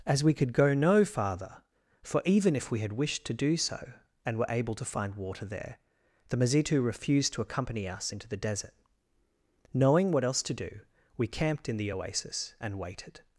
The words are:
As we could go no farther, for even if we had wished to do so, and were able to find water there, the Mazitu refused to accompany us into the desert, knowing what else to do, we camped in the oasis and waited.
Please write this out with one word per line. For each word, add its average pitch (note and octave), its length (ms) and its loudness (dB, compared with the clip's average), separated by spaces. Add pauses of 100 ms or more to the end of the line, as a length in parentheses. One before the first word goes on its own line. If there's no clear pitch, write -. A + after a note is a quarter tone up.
As C#3 180 2
we D#3 100 6
could C3 200 0
go C#3+ 200 6
no F3+ 320 6
farther, G2 560 -4 (400)
for - 240 0
even F#3+ 300 4
if - 160 -4
we A#2 80 0
had G#2 140 -4
wished C#3 320 -4
to - 80 -4
do C#3+ 240 0
so, - 360 -6 (320)
and A#2 120 -2
were A#2 120 2
able A#2 260 -2
to - 100 -8
find G2+ 300 -4
water G2 300 -8
there, - 320 -10 (520)
the B2+ 80 0
Mazitu C3+ 460 2
refused C#3 500 0
to - 80 -6
accompany A2+ 460 -4
us F2+ 240 -8
into G#2 180 -10
the G2+ 100 -8
desert, G#2 360 -4 (1000)
knowing D3 380 6
what C3+ 140 4
else B2 180 0
to - 100 -4
do, G2+ 280 -8 (360)
we A#2 100 2
camped D#3 420 -2
in A2+ 80 -4
the G#2 140 -2
oasis - 680 -6
and G#2 180 -6
waited. F2+ 440 -12 (180)